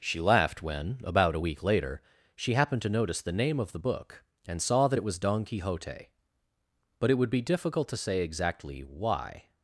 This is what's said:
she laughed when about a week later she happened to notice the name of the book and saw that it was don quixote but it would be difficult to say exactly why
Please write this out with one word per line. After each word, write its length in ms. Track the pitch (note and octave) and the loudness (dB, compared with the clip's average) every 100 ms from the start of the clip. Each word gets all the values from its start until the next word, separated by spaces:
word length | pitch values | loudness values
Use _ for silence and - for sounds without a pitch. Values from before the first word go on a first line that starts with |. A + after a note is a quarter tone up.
she 160 | - E2 | -4 0
laughed 440 | E2+ A2+ D#2 - | 6 6 4 -2
when 340 | E2 D2 E2 B2+ | -6 -4 -4 -6
about 320 | - F2+ F2 | 2 4 6
a 40 | D#2+ | 4
week 240 | E2+ D2 | -2 -2
later 400 | F2 G#2 C2+ C2+ _ _ _ | 2 2 0 -10 _ _ _
she 200 | - - | -8 0
happened 260 | A#2+ C#3+ B2 | 2 2 0
to 80 | G#2+ | 0
notice 300 | G#2+ G2+ E2 | 0 0 -2
the 140 | - | -2
name 260 | F#2 C#3 D3 | 0 0 -2
of 140 | G2+ | -4
the 40 | E2+ | -4
book 480 | B2 G2 - - _ _ - | -4 -4 -8 -20 _ _ -8
and 140 | E2+ | -6
saw 260 | - B2 C3+ | 2 4 4
that 120 | B2+ | 2
it 80 | |
was 160 | G#2 F2 | -2 -2
don 240 | G2+ G#2+ | 0 0
quixote 680 | G#2+ G#2+ F2+ E2+ - - - _ _ _ _ _ _ _ _ _ | -2 -4 -4 -6 -8 -12 -16 _ _ _ _ _ _ _ _ _
but 120 | A#2 | 2
it 40 | |
would 160 | B2+ B2 | 4 2
be 100 | B2+ | 0
difficult 460 | A#2+ F3 E3+ D#3+ C#3+ | 0 0 0 -2 -2
to 80 | A2+ | -4
say 240 | - F#2+ | -2 0
exactly 600 | E2+ D#2 F2 - C#2+ C2+ | -2 0 -2 -2 -10 -10
why 640 | C2+ C#2+ A2 F2+ - G1+ _ _ | -12 -4 -2 -2 -4 -14 _ _